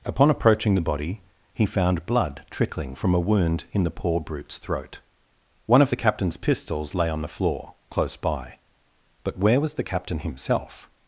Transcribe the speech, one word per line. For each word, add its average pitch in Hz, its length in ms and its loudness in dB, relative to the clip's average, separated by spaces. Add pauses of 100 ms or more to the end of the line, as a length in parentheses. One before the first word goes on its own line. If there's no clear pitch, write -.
Upon 139 280 4
approaching 107 420 4
the 95 80 4
body 80 400 -4 (320)
he 110 140 2
found 90 400 0
blood 98 420 -2
trickling 71 460 -4
from 92 180 0
a 90 60 4
wound 87 520 2
in 101 120 0
the 85 80 0
poor 85 280 -2
brute's 73 380 -8
throat. - 420 -8 (680)
One 127 140 6
of 135 100 4
the 131 80 -2
Captain's 104 400 0
pistols 78 580 -4
lay 85 140 2
on 78 120 -2
the 76 140 -6
floor, 80 380 -2 (160)
close 78 260 -2
by. 69 440 -4 (680)
But 92 120 -4
where 107 220 4
was 147 140 -2
the - 100 -4
Captain 90 360 -4
himself? - 720 -4 (180)